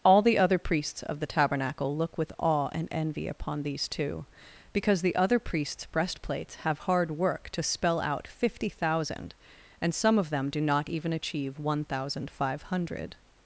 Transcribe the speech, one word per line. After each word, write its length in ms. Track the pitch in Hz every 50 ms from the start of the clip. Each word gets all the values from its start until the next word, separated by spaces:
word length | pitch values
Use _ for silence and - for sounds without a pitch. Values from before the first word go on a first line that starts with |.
| _
All 180 | 190 190 208
the 160 | 208 233 220
other 200 | - 185 175 185
priests 460 | 175 - - 175 151 151 - - - -
of 160 | - 147 147
the 80 | 156
Tabernacle 680 | - - 165 147 135 143 139 135 131 - - 143 139 147
look 220 | 156 165 170 -
with 140 | - 160 - - -
awe 300 | - 165 156 147 139 -
and 160 | - 165 160 -
envy 360 | - 165 156 156 151 147 151
upon 340 | - - _ - 151 147 147
these 260 | 143 147 139 - -
two, 380 | - - - 147 143 - 80 151 - - - - - - - - - -
because 280 | 202 - 214 202 170
the 140 | 180 185 -
other 220 | - 185 196 240
priests' 480 | 233 - - - 156 143 - - - -
breastplates 720 | - - 160 170 180 - - - - 143 143 156 - - - -
have 160 | 160 151 -
hard 320 | - - 185 180 175 160
work 380 | 156 151 180 180 143 - - -
to 100 | - -
spell 380 | 156 - - - - 170 170 165
out 280 | - 151 143 - -
fifty 420 | - - - - 233 - - - 202
thousand, 680 | - - 175 160 160 165 160 - - - - - - _ - - - - - - - _
and 140 | - 170 165
some 240 | - - 220 220
of 120 | 214 180 147
them 200 | 151 139 135 143
do 100 | - 151
not 300 | 156 151 143 143 151 -
even 240 | 170 160 147 165 165
achieve 460 | 156 - - - 147 139 135 135 151
one 260 | 147 151 151 147 147
thousand 460 | - 143 131 135 143 - 131 123 -
five 320 | - - 143 135 135 147 -
hundred. 520 | - 185 180 170 160 - - 80 - - - - - _ _ _